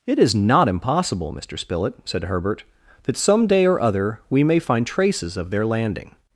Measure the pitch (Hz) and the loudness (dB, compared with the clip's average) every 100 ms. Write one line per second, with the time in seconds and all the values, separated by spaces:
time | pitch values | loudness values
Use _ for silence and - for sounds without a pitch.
0 | - 277 156 104 101 147 135 92 127 160 | -2 2 4 4 4 4 4 0 0 -2
1 | 180 98 76 73 - 71 - 87 110 - | -2 -4 -6 -10 -12 -14 -6 -4 -4 -6
2 | - 92 92 92 95 110 - _ _ _ | -8 -8 -4 -4 -4 -6 -10 _ _ _
3 | - - - 214 220 190 185 185 117 98 | -6 -2 2 2 4 4 2 2 0 0
4 | 101 113 _ 131 151 165 - 117 120 - | -2 -4 _ 2 4 2 2 -2 0 0
5 | 196 185 - 92 90 101 113 113 113 92 | 0 -2 -6 -8 -4 -2 -2 -2 -2 -6
6 | - _ _ | -12 _ _